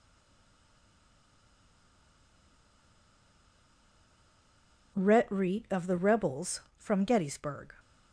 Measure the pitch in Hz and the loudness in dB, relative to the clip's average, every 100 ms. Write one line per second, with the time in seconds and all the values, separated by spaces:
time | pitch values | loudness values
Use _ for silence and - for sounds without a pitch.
0 | - - _ _ _ - - - - - | -20 -20 _ _ _ -20 -20 -20 -20 -20
1 | _ - _ - - _ - _ - _ | _ -20 _ -20 -20 _ -20 _ -20 _
2 | _ _ - - - - _ _ _ - | _ _ -20 -20 -20 -20 _ _ _ -20
3 | _ _ _ _ - _ _ - - _ | _ _ _ _ -20 _ _ -20 -20 _
4 | _ - - _ _ _ _ _ _ 196 | _ -20 -20 _ _ _ _ _ _ 0
5 | 190 220 240 196 185 202 - 185 180 180 | 4 4 4 -2 -2 -2 -4 -6 -2 0
6 | 196 226 185 131 180 - - _ - 196 | 2 2 0 -4 -8 -10 -12 _ -4 -2
7 | 196 226 147 - 151 123 127 - _ _ | 2 0 0 -8 -10 -10 -16 -20 _ _
8 | _ | _